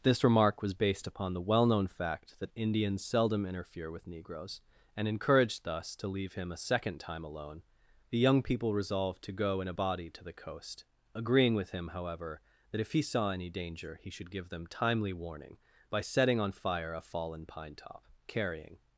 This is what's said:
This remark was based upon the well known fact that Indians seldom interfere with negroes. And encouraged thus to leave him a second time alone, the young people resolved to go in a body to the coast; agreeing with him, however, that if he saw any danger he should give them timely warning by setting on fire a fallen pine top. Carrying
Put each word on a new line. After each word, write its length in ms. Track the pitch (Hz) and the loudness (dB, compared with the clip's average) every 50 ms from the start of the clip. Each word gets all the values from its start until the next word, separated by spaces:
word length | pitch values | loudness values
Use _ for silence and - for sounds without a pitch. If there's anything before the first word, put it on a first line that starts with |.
| - | 4
This 200 | 131 123 - - | 4 4 6 6
remark 400 | 123 117 110 107 104 - - - | 6 8 8 8 6 4 2 -4
was 100 | 101 95 | -4 0
based 320 | - 110 101 95 - - | 2 2 2 2 0 -4
upon 300 | 87 - - 98 92 90 | -10 -6 -4 -4 -2 -2
the 60 | 87 | -2
well 260 | 87 98 107 117 120 | 2 4 6 8 8
known 200 | 120 113 104 98 | 8 6 4 2
fact 520 | 90 - - 87 82 78 - - - - _ | 0 -2 -4 -2 -2 -2 -4 -8 -20 -10 _
that 100 | 98 - _ | -8 -8 _
Indians 480 | 117 113 110 107 110 107 101 98 98 - | -2 -2 0 2 2 2 2 0 -2 -2
seldom 420 | - - 117 113 110 110 104 101 | 0 2 4 4 4 2 0 0
interfere 460 | 92 92 92 85 - - 85 82 80 | -2 -4 -6 -8 -8 -10 -10 -8 -8
with 160 | 82 82 - | -8 -10 -10
negroes. 540 | 87 85 82 - - 85 76 87 104 - - _ _ _ _ _ _ _ | -10 -12 -12 -10 -10 -10 -8 -8 -10 -12 -14 _ _ _ _ _ _ _
And 100 | 107 107 | -2 -2
encouraged 560 | 107 110 110 - - 139 135 123 110 - - _ | -2 -2 0 2 6 6 6 6 4 0 -6 _
thus 320 | 85 80 82 - - - | -6 -6 -4 -6 -8 -10
to 120 | - - 98 | -6 -6 -4
leave 240 | 95 98 95 92 - | -4 -4 -4 -6 -6
him 180 | 101 90 87 | -6 -6 -6
a 60 | 85 | -8
second 400 | - - - 123 117 - 110 87 | -8 -2 0 0 0 0 -4 -8
time 260 | - - - 82 82 80 | -6 -8 -8 -8 -8 -8
alone, 380 | 76 76 76 73 73 76 85 - _ _ _ _ _ _ _ _ _ | -8 -10 -10 -10 -10 -12 -14 -16 _ _ _ _ _ _ _ _ _
the 80 | - | 2
young 260 | 117 123 131 135 135 123 | 4 6 6 6 4 4
people 300 | - 131 110 120 113 104 | 2 0 0 2 0 2
resolved 500 | 104 98 - 101 95 95 95 92 - - | 0 0 0 0 0 0 0 -2 -6 -10
to 80 | - | -10
go 300 | 98 95 104 98 98 95 | -2 0 0 0 2 0
in 80 | 92 92 | -2 -4
a 40 | |
body 380 | 87 90 98 95 90 87 85 82 | -2 -2 0 0 -2 -2 -6 -12
to 160 | - - 87 | -14 -14 -14
the 80 | 85 | -14
coast; 500 | - - - 80 78 76 - - - - - _ _ _ _ _ _ | -14 -12 -12 -10 -10 -10 -12 -14 -16 -16 -18 _ _ _ _ _ _
agreeing 380 | 113 120 117 127 135 131 120 | -8 -2 4 4 6 6 6
with 180 | 113 104 92 - | 4 2 -2 -4
him, 180 | - 90 87 87 | -6 -8 -8 -6
however, 520 | 87 90 87 87 85 82 85 80 78 - _ _ _ _ _ _ | -8 -6 -6 -6 -8 -8 -8 -10 -10 -12 _ _ _ _ _ _
that 100 | - 107 | -4 -4
if 120 | 110 - | -4 0
he 100 | - 160 | 0 0
saw 260 | 147 - - 120 107 101 | 0 0 0 0 0 0
any 220 | 95 90 90 90 | -2 -2 -6 -6
danger 480 | 85 95 87 85 85 - - 80 82 - | -6 -6 -6 -6 -8 -10 -10 -12 -12 -12
he 80 | - 92 | -12 -12
should 220 | - - 90 85 | -12 -10 -12 -8
give 180 | 92 98 87 90 | -8 -8 -8 -8
them 180 | 92 82 85 | -8 -10 -10
timely 460 | - - - 120 117 117 113 104 98 | -10 -4 -2 0 2 2 2 0 -2
warning 460 | 92 85 85 85 78 76 69 - - _ _ _ _ _ _ _ | -4 -6 -8 -8 -8 -10 -14 -16 -18 _ _ _ _ _ _ _
by 100 | - 104 | -2 -2
setting 400 | 98 - - 135 131 127 123 113 | -2 0 2 2 4 4 4 2
on 120 | 104 98 | 2 0
fire 420 | 95 - - 98 90 85 82 80 82 | -2 -2 -2 -2 0 0 -2 -4 -6
a 80 | 80 | -8
fallen 420 | - - - 85 82 82 80 80 80 | -10 -6 -6 -4 -4 -4 -6 -8 -12
pine 300 | - - 80 78 76 71 | -12 -12 -14 -12 -12 -14
top. 300 | - - - - - _ - - _ _ | -16 -16 -16 -16 -18 _ -20 -20 _ _
Carrying 520 | - - 120 104 90 82 78 - - - - _ _ _ | -6 -4 -2 -2 -2 -4 -8 -10 -16 -20 -20 _ _ _